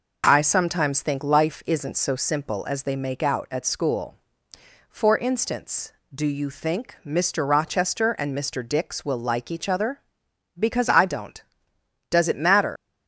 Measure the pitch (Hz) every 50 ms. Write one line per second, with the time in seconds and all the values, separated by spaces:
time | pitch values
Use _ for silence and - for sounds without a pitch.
0 | _ _ _ _ - - 139 147 151 - - 190 175 170 - 180 156 143 139 -
1 | - - 139 135 147 143 147 151 156 156 - - - - 165 143 - 135 - -
2 | - - 131 131 - - 160 147 139 - 107 98 - - 139 135 - 143 135 135
3 | 131 131 131 - 156 147 131 101 - _ 135 127 - - - - 170 156 123 101
4 | 87 - - _ _ _ _ _ _ _ - - - - - _ _ _ _ -
5 | - 214 214 - - 254 262 - - - - 110 - - - - - - _ _
6 | _ _ 139 135 151 147 143 143 143 143 - - - 160 165 208 254 - - -
7 | _ 147 147 170 175 - - 160 143 139 147 147 151 - - 196 185 - - -
8 | 220 226 233 - 147 143 135 139 143 - - 135 120 120 147 151 147 _ - -
9 | - 147 135 120 117 123 117 123 - - 165 165 - - 185 180 208 240 285 _
10 | _ _ _ _ _ _ _ _ _ _ _ 170 208 226 - 240 240 - - 165
11 | 190 180 151 117 104 - - - _ _ _ _ _ _ _ _ _ _ _ _
12 | _ _ - 170 165 165 131 104 156 175 196 208 170 117 - - _ _ _ _
13 | _